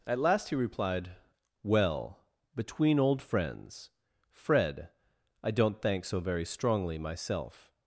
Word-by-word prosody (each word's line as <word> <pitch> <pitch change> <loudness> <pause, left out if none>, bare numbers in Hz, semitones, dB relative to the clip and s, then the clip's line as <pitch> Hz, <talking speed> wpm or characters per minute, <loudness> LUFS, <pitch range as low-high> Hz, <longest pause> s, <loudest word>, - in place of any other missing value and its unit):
At 120 - 0
last 195 +10 +3
he 155 - -1
replied: 95 -8 -2 0.5
"Well, 100 -6 +1 0.3
between 155 -1 +2
old 135 0 +4
friends, 85 - -4 0.4
Fred, - - +1 0.5
I 110 - 0
don't 110 -1 +2
thank 95 -4 0
so 95 0 -3
very 85 -2 -2
strongly 90 -5 -1
myself. 80 +2 -6
100 Hz, 120 wpm, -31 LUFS, 90-125 Hz, 0.5 s, old